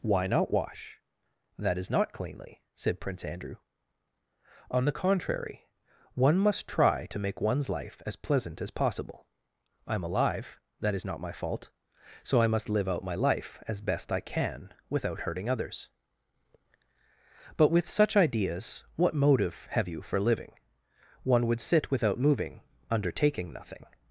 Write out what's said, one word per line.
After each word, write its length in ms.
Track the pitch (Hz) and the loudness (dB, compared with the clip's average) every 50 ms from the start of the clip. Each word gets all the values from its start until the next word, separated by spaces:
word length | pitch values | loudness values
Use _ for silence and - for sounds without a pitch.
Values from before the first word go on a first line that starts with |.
"Why 240 | - 110 101 92 92 | 2 2 2 2 2
not 240 | 95 110 147 190 - | 2 2 0 2 2
wash? 500 | - 98 - - - - - - - _ _ _ _ _ _ _ _ _ _ _ _ - | 0 0 0 -2 -10 -16 -18 -18 -20 _ _ _ _ _ _ _ _ _ _ _ _ -4
That 180 | 107 98 90 | -2 0 0
is 140 | 92 92 - | 0 -2 0
not 200 | 120 165 214 - | 2 0 0 0
cleanly," 500 | - - 92 85 - - 50 - - _ _ _ _ | -4 -8 -8 -8 -8 -12 -14 -16 -16 _ _ _ _
said 240 | - - 107 92 - | -4 -2 -2 -2 -2
Prince 240 | - 98 92 85 - | -4 -6 -6 -4 -6
Andrew; 320 | 76 82 87 - 67 - - _ _ _ _ _ _ _ _ _ _ _ _ _ _ _ _ _ _ - - - - | -6 -6 -6 -8 -10 -10 -12 _ _ _ _ _ _ _ _ _ _ _ _ _ _ _ _ _ _ -20 -20 -10 -2
"on 140 | - 127 127 | -2 0 0
the 80 | 143 - | 0 0
contrary 760 | - - 185 196 185 - - - 50 - - - - _ _ _ _ _ _ _ _ _ _ _ | 0 2 2 2 2 0 -2 -4 -4 -4 -8 -10 -14 _ _ _ _ _ _ _ _ _ _ _
one 240 | 127 127 143 160 190 | 4 4 4 6 6
must 300 | 202 208 196 - - - | 4 2 2 0 -6 -4
try 360 | - - 147 107 78 65 69 | 2 4 4 4 4 2 -6
to 120 | - - 104 | -6 -4 -4
make 220 | 101 101 - - | -2 -2 -2 0
one's 280 | 104 107 120 143 139 - | 0 0 0 0 0 -2
life 320 | 90 73 65 - - - - | -4 -4 -4 -10 -14 -10 -10
as 80 | 107 - | -10 -10
pleasant 460 | _ - - 147 131 - - 78 - | _ -2 0 0 0 0 -2 -6 -8
as 100 | 101 101 | -8 -8
possible. 560 | _ - 139 123 - - - - - - _ _ _ _ _ _ _ _ _ _ _ _ _ - | _ -2 -2 0 0 -4 -8 -8 -12 -18 _ _ _ _ _ _ _ _ _ _ _ _ _ -4
I'm 160 | 117 101 87 | -4 -2 -2
alive, 560 | 85 90 110 139 131 87 92 - - - _ _ _ _ _ | -2 0 0 0 0 0 -4 -8 -12 -18 _ _ _ _ _
that 140 | - 107 98 | -2 0 0
is 120 | 92 - | 0 -4
not 120 | 95 85 - | -4 -6 -4
my 140 | 87 87 | -6 -8
fault, 380 | 85 - - 82 82 - - - _ _ _ _ _ _ - - - - | -6 -4 -4 -4 -4 -6 -8 -16 _ _ _ _ _ _ -20 -20 -20 -14
so 200 | _ - - 120 | _ 2 2 4
I 40 | 117 | 4
must 220 | 113 110 110 - - | 4 2 0 0 0
live 200 | 107 104 95 95 | 0 0 2 0
out 160 | 90 - - | -2 -2 -2
my 100 | 92 87 | -4 -2
life 440 | 90 120 143 107 - - - - - - | 0 0 0 0 -2 -4 -10 -16 -10 -6
as 140 | - 107 101 | -6 -6 -4
best 320 | 104 - 90 - - - | -2 -4 -4 -4 -4 -4
I 80 | 95 90 | -4 -6
can 540 | - - - 160 143 92 65 65 87 95 - _ _ _ | -4 -4 -4 -2 -2 -2 -6 -8 -14 -16 -20 _ _ _
without 300 | 139 139 - 95 82 80 | -4 -2 -2 -2 -4 -4
hurting 280 | - 82 82 87 101 117 | -4 -4 -4 -4 -2 -2
others." 400 | 127 110 82 - - - - _ _ _ _ _ _ _ _ _ _ _ _ _ _ _ _ _ _ _ _ _ _ _ _ _ _ _ _ _ _ - - - - | -2 -2 -4 -6 -8 -12 -14 _ _ _ _ _ _ _ _ _ _ _ _ _ _ _ _ _ _ _ _ _ _ _ _ _ _ _ _ _ _ -20 -20 -16 2
"But 140 | - 156 - | 4 4 6
with 180 | 165 175 - - | 6 2 2 2
such 300 | - - 208 - - 208 | 2 2 2 4 6 4
ideas 680 | 180 139 117 110 98 85 85 87 - - - - - - _ | 4 4 2 0 0 0 -2 -4 -6 -8 -10 -10 -12 -12 _
what 180 | - 175 - - | 0 0 2 2
motive 520 | 147 139 147 143 117 101 - - - - - | 4 6 6 6 6 4 0 -2 -8 -14 -2
have 180 | - 120 101 87 | 0 0 0 0
you 140 | 82 76 | -4 -6
for 180 | - - - 98 | -4 -2 0 2
living? 380 | 101 117 117 - - - - _ _ _ _ _ _ _ _ _ _ - - _ | 4 4 2 2 -2 -14 -16 _ _ _ _ _ _ _ _ _ _ -20 -20 _
One 240 | - 131 123 120 120 | 0 2 4 4 4
would 160 | 113 120 117 | 2 2 0
sit 280 | - - 175 160 - - | 2 2 2 2 2 2
without 280 | 139 120 113 107 95 - | -2 2 2 2 2 4
moving, 420 | 131 147 143 107 87 76 71 - _ _ _ _ _ _ | 4 2 2 2 0 -6 -6 -14 _ _ _ _ _ _
undertaking 600 | 117 110 95 90 - - 147 147 - - 87 87 | 0 0 0 -2 0 2 2 2 2 0 -8 -8
nothing..." 360 | 65 - - - - - - - _ _ _ _ | -10 -12 -12 -12 -16 -16 -16 -20 _ _ _ _